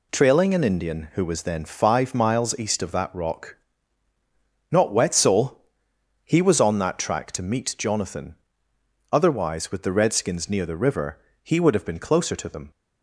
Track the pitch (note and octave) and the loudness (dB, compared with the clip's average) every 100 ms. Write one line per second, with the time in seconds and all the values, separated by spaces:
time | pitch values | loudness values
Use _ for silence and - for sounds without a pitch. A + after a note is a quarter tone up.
0 | _ - C3+ D3 F#3+ F#3 B2+ F2+ E2 D#2+ | _ 2 4 6 4 2 2 0 -2 -6
1 | D#2+ - E2+ E2 - E2 D2+ - G#2+ A#2+ | -8 -6 -4 -4 -4 -6 -8 0 2 2
2 | C3 B2+ A2 A#2 A#2 - G#2+ - F2 F#2 | 0 0 2 2 -2 -6 -6 -4 -4 -4
3 | F#2 F#2 E2 - - - _ _ _ _ | -4 -4 -6 -6 -12 -20 _ _ _ _
4 | _ _ _ _ _ _ _ E3 - G#2 | _ _ _ _ _ _ _ 2 4 2
5 | B2 - B2+ G2 C3 - _ _ _ _ | 2 4 4 4 2 -6 _ _ _ _
6 | _ _ _ E3 F#3 C#3+ G#2+ G#2 F#2 - | _ _ _ 2 4 4 4 2 -2 -4
7 | - D#2 - - F#2 B2+ - - A2 G#2+ | -6 -6 -6 -10 -6 -4 -6 -6 -4 -4
8 | F#2+ - C#2+ D#2 _ _ _ _ _ _ | -4 -8 -12 -18 _ _ _ _ _ _
9 | _ D3+ F3 B2 E2 D#2+ - F#2+ G2 F#2+ | _ 2 2 2 -2 -4 -6 -4 0 2
10 | G#2+ - - F2 E2 G2+ E2+ E2 B2+ F2 | 2 0 -4 -6 -4 -4 -2 0 -2 0
11 | C#2+ - _ _ - E3 E3+ G#2 - E2+ | -6 -10 _ _ -2 2 2 2 -4 -10
12 | - D#3+ - F#2+ D#2+ D#2 C#2+ _ _ _ | 0 0 0 -6 -8 -12 -16 _ _ _